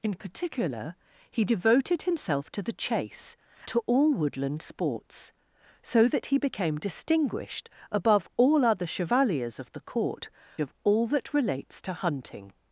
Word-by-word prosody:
In 210 -3 -1
particular, 180 - -5 0.3
he 225 - +1
devoted 240 - +3
himself 170 - -1
to 200 - -4
the 230 - -4
chase - - -3 0.3
to 235 +1 +2
all 285 +5 +5
woodland 145 - -2
sports, - - -5 0.5
so 230 -1 +5
that - - -1
he 275 - +3
became 195 - -1
distinguished 280 - -1 0.2
above 205 -2 +3
all 270 +2 +6
other 200 -6 +2
chevaliers 175 - +1
of - - -11
the - - -10
court - - -3 0.3
of 145 -3 -3
all 215 +3 +4
that 285 +2 -1
relates 235 - -1
to 185 - -3
hunting. 135 - -4
210 Hz, 140 wpm, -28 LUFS, 160-255 Hz, 0.5 s, all